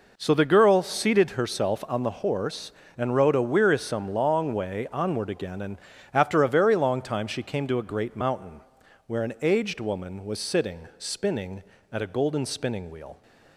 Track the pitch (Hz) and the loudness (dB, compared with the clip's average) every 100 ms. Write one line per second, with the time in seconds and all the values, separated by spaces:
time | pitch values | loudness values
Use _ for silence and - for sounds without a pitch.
0 | _ _ - 151 147 185 220 185 - - | _ _ 2 4 6 8 8 6 2 -2
1 | 220 208 170 - 120 - 98 107 - 123 | 2 4 4 0 -4 0 0 0 -2 -2
2 | 123 - 196 104 117 - - - - - | -4 -2 -2 -2 -2 -6 -16 -20 -20 -6
3 | 120 127 139 139 120 165 214 143 - 113 | 0 4 4 4 2 4 4 2 0 -4
4 | 98 104 139 160 156 107 92 98 127 127 | -2 0 0 0 0 -2 -4 -6 -6 -4
5 | 185 135 101 98 92 95 101 98 - - | -2 -2 -4 -6 -8 -8 -8 -10 -16 -20
6 | - 135 151 165 135 143 208 202 135 127 | -2 2 4 4 4 4 4 4 2 0
7 | 127 110 110 - - 143 135 127 101 107 | -2 -4 -4 -6 -4 -4 0 -2 -2 -4
8 | 117 110 131 113 95 76 - _ _ _ | -4 -2 -2 -2 -8 -18 -20 _ _ _
9 | - 113 113 120 156 208 208 175 107 98 | -6 -2 -2 -2 2 2 0 -6 -4 -4
10 | 90 98 101 107 - 180 113 85 82 _ | -6 -10 -8 -6 0 0 0 -6 -16 _
11 | - - 202 143 92 95 - _ _ 110 | -10 -4 -2 -2 -6 -10 -14 _ _ -6
12 | 104 123 147 147 127 - 127 107 87 80 | -4 0 0 0 -4 -4 -4 -4 -8 -14
13 | 71 - _ _ _ | -16 -18 _ _ _